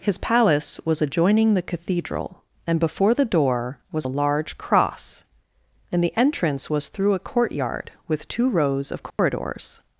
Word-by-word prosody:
His 205 -4 +1
palace 220 -11 +2
was 160 -1 0
adjoining 195 +9 +4
the 190 - +2
Cathedral, 175 +1 -5 0.2
and 165 -1 +1
before 180 +7 +3
the 280 - +2
door 135 - 0
was 155 -3 -2
a 130 - -1
large 145 +3 -1
cross; - - 0 0.7
and 175 -1 +1
the 170 - -1
entrance 175 - +1
was 150 -1 -1
through 200 0 +1
a 190 - -1
courtyard 190 - -2
with 155 -1 -3
two 245 +3 +1
rows 140 - 0
of - - -7
corridors. - - -2
165 Hz, 155 wpm, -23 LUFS, 145-205 Hz, 0.7 s, adjoining